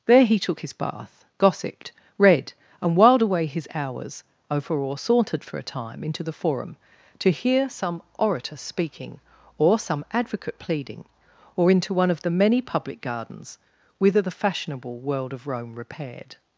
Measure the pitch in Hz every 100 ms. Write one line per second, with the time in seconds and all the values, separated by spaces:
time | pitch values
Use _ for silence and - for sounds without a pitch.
0 | - 247 233 214 - 170 151 - - -
1 | - _ _ _ 196 - - - - _
2 | _ - 202 151 - _ _ _ 175 170
3 | 226 254 220 180 156 156 143 156 139 127
4 | - - _ _ _ 143 - 151 135 139
5 | - 240 226 151 - 147 - 135 113 131
6 | 151 151 160 156 170 131 - - _ _
7 | _ _ 190 180 247 262 269 - 180 170
8 | _ - 214 139 - 147 - - 165 -
9 | 123 123 _ _ _ _ 156 214 - 147
10 | - 233 240 208 - - - 156 135 107
11 | - _ _ _ _ - 175 190 - 180
12 | 180 165 175 175 208 247 247 156 - -
13 | 131 120 110 - - - _ _ _ _
14 | 196 196 185 - 202 175 - 135 123 120
15 | 135 139 131 127 139 123 117 117 113 -
16 | 135 120 - - _